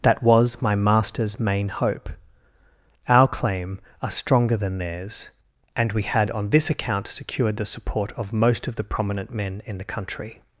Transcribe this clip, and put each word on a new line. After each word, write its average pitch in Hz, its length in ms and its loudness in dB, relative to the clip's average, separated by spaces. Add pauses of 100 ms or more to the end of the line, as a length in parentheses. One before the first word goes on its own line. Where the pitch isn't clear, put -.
That 120 200 4
was 117 380 6
my 107 140 2
master's 107 640 2
main 101 300 0
hope. - 400 -4 (960)
Our 127 200 6
claim 95 520 -4 (220)
are 107 100 -4
stronger 120 460 2
than 98 200 -2
theirs; 90 520 -4 (460)
and 117 180 0
we 107 100 0
had 107 280 0
on 101 180 -4
this 151 200 4
account 104 380 -2
secured - 500 -2
the 107 80 -4
support - 480 -2
of 101 200 -6
most 117 340 2
of 113 80 -6
the 110 80 -6
prominent 101 500 -4
men 101 320 -6
in 101 120 -8
the 92 60 -8
country." - 580 -10 (180)